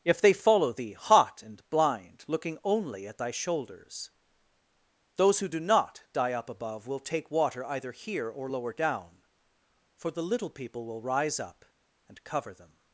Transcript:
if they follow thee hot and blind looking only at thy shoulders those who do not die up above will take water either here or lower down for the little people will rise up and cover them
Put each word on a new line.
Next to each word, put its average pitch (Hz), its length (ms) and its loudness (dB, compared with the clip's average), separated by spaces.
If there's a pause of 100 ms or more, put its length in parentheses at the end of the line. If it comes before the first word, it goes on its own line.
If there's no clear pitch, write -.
if 165 160 2
they 202 140 8
follow 190 400 4
thee 110 200 -8
hot - 500 6
and 110 260 -16
blind 117 580 0
looking 156 360 -4
only 160 440 -2
at 107 120 -12
thy 120 120 -4
shoulders 120 760 -6 (1040)
those 196 240 4
who 196 80 -4
do 160 120 -6
not 185 520 2
die 127 220 0
up 120 160 -6
above 110 380 -10
will 135 120 -4
take 156 320 -6
water 139 320 0
either 131 280 -6
here 139 380 -6
or 131 220 -8
lower 120 220 -4
down 107 520 -4 (720)
for 165 160 -6
the 160 120 -6
little 196 260 -4
people 120 360 -10
will 113 160 -10
rise 139 380 0
up 90 260 -12 (420)
and - 160 -20
cover 131 300 -6
them 85 260 -20 (140)